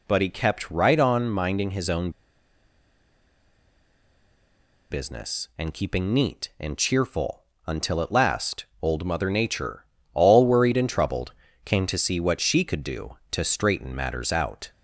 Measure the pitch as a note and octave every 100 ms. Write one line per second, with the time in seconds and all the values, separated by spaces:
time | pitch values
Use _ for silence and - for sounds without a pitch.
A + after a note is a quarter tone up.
0 | - G2 F#2+ - A2 - - D#2+ G#2 D3+
1 | C3 A#2+ A#2+ G2+ F2+ G2 G2 G2 E2+ E2+
2 | F2 - _ _ _ _ _ _ _ _
3 | _ _ _ _ _ _ _ _ _ _
4 | _ _ _ _ _ _ _ _ _ D2
5 | - A#1+ - - - - D#2+ - G2 F#2
6 | F#2 B2 A#2 - - _ D#2 C#2+ - C3
7 | B2+ - C#2 - _ _ - D#2+ - E2+
8 | E2 A2 A#2 A#1+ - - - _ D#2+ D#2+
9 | F2 E2+ F#2+ G2+ A#2 - A#1 - _ _
10 | _ - F2+ A2+ B2+ B2 B2 B2 B2 -
11 | D2+ B1+ B1 _ _ _ - G2+ F#2 F#2
12 | - F2+ F2 E2 - D#3+ F#3 D#2+ C#2 A#1+
13 | G1+ - _ - E2 - G#2 F#2+ C2 C2
14 | C2 B1 A#1+ E2 C2 - - _